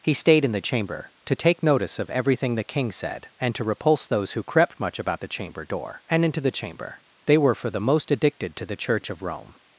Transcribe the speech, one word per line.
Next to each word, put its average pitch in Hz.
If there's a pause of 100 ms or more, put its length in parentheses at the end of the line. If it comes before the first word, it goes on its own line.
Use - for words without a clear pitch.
"He 151
stayed 156
in 127
the 101
chamber 92 (140)
to 139
take -
notice 135
of 101
everything 127
the 110
king 123
said, - (120)
and 123
to -
repulse 123
those 104
who 113
crept -
much 95
about 92
the -
chamber 80
door, 69
and 165
into 156
the 135
chamber; - (240)
they 147
were 143
for 117
the 98
most 139
addicted 123
to 107
the 101
Church -
of 87
Rome. 73 (240)